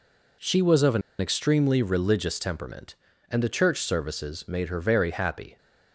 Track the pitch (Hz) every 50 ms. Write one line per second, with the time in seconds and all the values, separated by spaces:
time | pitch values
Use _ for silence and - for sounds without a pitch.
0 | _ _ _ _ _ _ _ _ - - - 185 185 175 165 143 139 143 113 107
1 | - _ _ - 95 87 - - - 151 151 151 143 135 131 131 117 90 92 90
2 | 90 98 107 101 92 85 - - - 95 85 78 71 62 - - - - - _
3 | _ _ _ _ _ _ - 120 117 113 - - 180 180 147 - - - 92 82
4 | 71 71 - - 76 73 76 80 - - 87 90 90 80 87 85 85 110 117 107
5 | 90 82 - - 95 85 - - - - - _ _ _ _ _ _ _